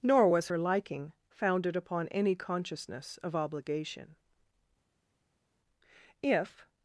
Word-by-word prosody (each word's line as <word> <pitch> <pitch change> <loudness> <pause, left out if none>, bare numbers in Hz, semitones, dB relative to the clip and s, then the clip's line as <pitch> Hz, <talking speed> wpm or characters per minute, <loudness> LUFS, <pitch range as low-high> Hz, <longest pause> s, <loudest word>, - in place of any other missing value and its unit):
Nor 250 -6 +8
was 170 0 +4
her 175 -1 -1
liking 170 -5 -1 0.2
founded 185 -2 +1
upon 175 -2 -3
any 195 -1 +2
consciousness 170 -8 -6
of 175 -2 -5
obligation. 155 +1 -4 2.1
If - - +1
175 Hz, 95 wpm, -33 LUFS, 155-185 Hz, 2.1 s, Nor